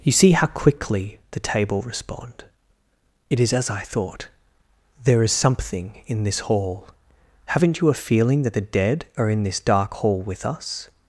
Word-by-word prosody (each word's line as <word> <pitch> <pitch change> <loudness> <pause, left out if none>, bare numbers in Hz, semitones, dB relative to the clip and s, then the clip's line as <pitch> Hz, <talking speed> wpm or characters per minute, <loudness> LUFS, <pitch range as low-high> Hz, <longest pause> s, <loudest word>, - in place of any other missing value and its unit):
You 140 - +3
see 190 +9 +9
how 170 -2 +5
quickly 110 -9 0
the - - -7
table 100 -2 -1
respond. 120 +1 -10 0.9
It - - +1
is 120 0 +3
as 125 0 +1
I - - -4
thought. - - -6 0.8
There 120 -4 +5
is 110 - +2
something 105 -6 0
in 110 -3 -3
this 100 -1 -1
hall. 95 -3 -3 0.6
Haven't 170 -1 +2
you 160 - +5
a - - +5
feeling 125 +4 +2
that 120 - -2
the 105 - -1
dead 105 - -1
are 115 -3 +1
in 110 -1 0
this 95 -1 -2
dark 100 +1 +1
hall 100 -4 0
with 95 0 -8
us? - - -6
110 Hz, 175 wpm, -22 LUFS, 100-125 Hz, 0.9 s, see